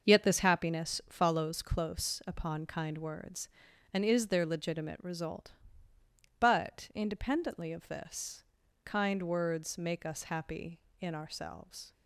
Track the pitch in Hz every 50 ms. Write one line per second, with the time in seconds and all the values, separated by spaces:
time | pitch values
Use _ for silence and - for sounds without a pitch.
0 | _ - 208 208 - 202 175 - - 185 175 - - 165 165 160 165 - - -
1 | - - - - 180 165 165 160 156 156 165 - - - - - 165 160 175 -
2 | - - - - - - 165 - - 165 156 156 160 - - 170 160 156 156 160
3 | 160 156 156 - - - 185 - - - _ - - - - _ _ _ - 190
4 | 208 220 233 247 226 202 190 175 170 160 165 156 - 170 160 160 156 156 - -
5 | - 180 175 165 170 156 - - - - - _ - - - - - - - _
6 | _ _ _ _ - _ _ _ 233 240 220 165 - - - - - - - 208
7 | 214 214 202 - - 247 277 339 339 - - - 170 160 165 165 - - 156 143
8 | - - - - - - - - _ _ _ _ _ _ _ _ _ - - 208
9 | 202 196 196 196 180 170 170 175 170 170 165 160 160 - - - 170 170 175 -
10 | - 160 156 - - - 170 160 160 - 160 - - 165 170 _ _ _ _ _
11 | 190 175 160 151 156 - - - - - - 82 - - - - - - _ _
12 | _